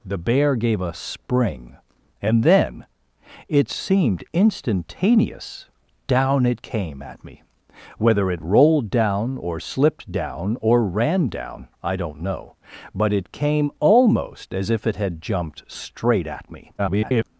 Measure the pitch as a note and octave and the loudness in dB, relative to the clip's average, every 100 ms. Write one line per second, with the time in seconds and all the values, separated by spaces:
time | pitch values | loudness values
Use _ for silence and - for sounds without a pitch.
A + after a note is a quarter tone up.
0 | F#2+ F#2+ F2 C3 D3 B2+ A#2 G#2 F2+ - | -6 -4 0 2 2 0 0 0 -2 -6
1 | - - - B2 A2+ C2 A#1+ C2+ _ _ | -14 -14 -2 0 0 -4 -16 -20 _ _
2 | _ _ G2+ A#2 B2+ F#3 D2+ B1 - _ | _ _ 0 2 4 4 2 -6 -18 _
3 | _ _ - - - D3 B2 - - G3 | _ _ -20 -20 0 0 2 -6 0 2
4 | C#3+ F#2 - E3+ G#3+ - - F#2+ - - | 2 0 -2 4 4 2 -2 -2 -2 -2
5 | G3 A#3 B2 - - - - _ _ _ | 4 4 2 -4 -16 -18 -20 _ _ _
6 | - B2+ C3+ C#3 B2 A#2+ - A2+ F2 C#2 | -2 0 2 2 2 0 -4 -4 -4 -8
7 | C2+ B1 - C2 _ _ _ - - - | -14 -16 -18 -20 _ _ _ -20 -20 0
8 | A2+ G#2 F#2+ F2 D#2+ G#2+ D3+ D#3 A2 A#2+ | 2 4 2 -2 2 4 6 4 0 0
9 | G#2+ G2 A#2+ C3+ F2+ E2 - - D3+ - | 0 0 -4 -6 -6 -6 -6 0 0 0
10 | - F2+ D2+ C2+ F#2+ A#2 A2 A#2+ G#2 F#2 | -8 -6 -6 -6 -4 -2 2 2 2 0
11 | B2+ F#3+ C3 C2+ B1 A1+ B1+ _ F2 F#2 | 0 0 -2 -4 -10 -12 -16 _ -4 -4
12 | E2 D2+ F#2+ C2 A1+ _ - - - F#2+ | -4 -4 -6 -6 -10 _ -20 -20 -12 -2
13 | G#2+ G2+ F#2 - D3 D3+ D3 _ D3+ A3+ | 0 0 -2 -4 -2 0 -2 _ 4 6
14 | B3 A2 C2 - - F#2+ F#2+ A2+ A#2 - | 4 2 -2 -12 -8 -4 0 0 -2 -2
15 | G2+ E2 - F#2+ E2 - - - - - | -4 -4 -4 -4 -4 -10 -18 -16 -16 -2
16 | A#2+ G#2+ D#2 C#2 - - - - G2 G2 | 0 0 -2 -10 -14 -18 -16 -4 -2 0
17 | - B2 - | 0 -2 -2